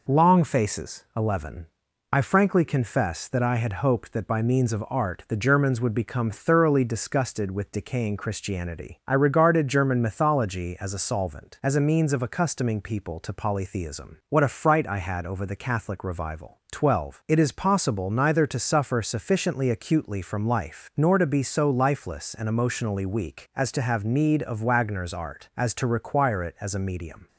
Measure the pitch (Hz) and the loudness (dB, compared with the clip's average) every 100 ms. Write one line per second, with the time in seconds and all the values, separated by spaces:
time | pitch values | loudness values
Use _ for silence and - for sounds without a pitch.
0 | - 143 170 180 156 131 107 - 67 - | 2 4 6 6 6 2 0 -2 -10 -14
1 | _ 113 110 95 78 64 80 _ _ _ | _ -2 0 -2 -4 -12 -16 _ _ _
2 | _ 139 - 190 202 185 151 139 113 139 | _ 0 4 4 4 2 2 0 0 0
3 | 95 80 - 127 120 123 117 92 139 120 | -2 -4 -4 0 0 0 -2 0 0 0
4 | - 113 101 110 113 131 120 107 104 131 | -2 -6 -2 0 2 4 2 0 -4 -2
5 | 101 85 - 110 117 143 139 120 120 107 | -2 -4 -4 0 4 4 4 2 0 -2
6 | 107 127 117 - - 165 160 143 120 113 | -2 -2 -4 -2 2 4 6 4 2 -2
7 | - 143 127 - 98 95 98 104 - 127 | -2 -2 -2 -4 -4 -4 -4 -6 -4 -4
8 | 110 101 113 104 - 92 87 82 - - | -2 -2 -4 -6 -4 -4 -4 -8 -12 -14
9 | - 135 143 147 165 165 139 139 135 123 | -2 2 4 6 6 4 2 2 2 2
10 | 113 - 151 147 107 92 87 87 95 98 | 0 2 2 2 0 -2 -6 -6 -6 -6
11 | - 110 92 71 - - 139 143 147 160 | -4 -2 -2 -6 -18 -6 0 2 2 2
12 | 156 139 120 - 165 - 123 107 - 107 | 2 0 -2 -2 -2 0 -2 -2 -4 -6
13 | 90 80 - 101 107 101 92 98 80 71 | -6 -8 -8 -4 -2 -2 -4 -6 -6 -10
14 | 65 - _ 151 135 - 160 156 - 101 | -14 -20 _ 2 2 2 2 2 0 -4
15 | 90 90 85 95 95 101 - 117 - 98 | -4 -4 -4 -6 -6 -6 -4 -4 -4 -8
16 | 95 87 80 80 55 _ _ - 147 101 | -6 -6 -8 -8 -14 _ _ -2 0 0
17 | 73 - - 156 147 - 190 196 - 101 | -4 -14 0 2 2 0 0 2 0 -2
18 | 92 113 147 160 147 127 - 156 135 120 | -2 2 2 2 0 -2 0 0 2 -2
19 | - 110 - 190 185 143 131 113 - 156 | -2 -6 0 0 0 0 -2 -2 0 0
20 | - 101 87 104 110 117 78 - - - | 0 -8 -4 -2 0 0 -2 -14 -8 0
21 | 160 190 160 143 127 - 147 123 131 143 | 4 4 2 0 0 0 0 2 2 0
22 | - 73 - - 110 113 123 - 113 98 | -6 -10 -12 -6 -2 0 0 -2 -4 -2
23 | 95 107 80 - - - 131 - 123 117 | -2 -2 -4 -10 -12 -4 -2 0 0 0
24 | 107 131 156 151 - 110 113 120 110 101 | 0 2 2 2 -2 -4 0 2 0 -4
25 | 87 87 78 - - - 123 - 127 117 | -6 -6 -10 -12 -14 -4 -4 -2 -2 -2
26 | - 143 135 101 85 - 101 98 95 90 | -2 0 0 0 -4 -6 -6 -4 -4 -4
27 | 82 69 - | -8 -14 -20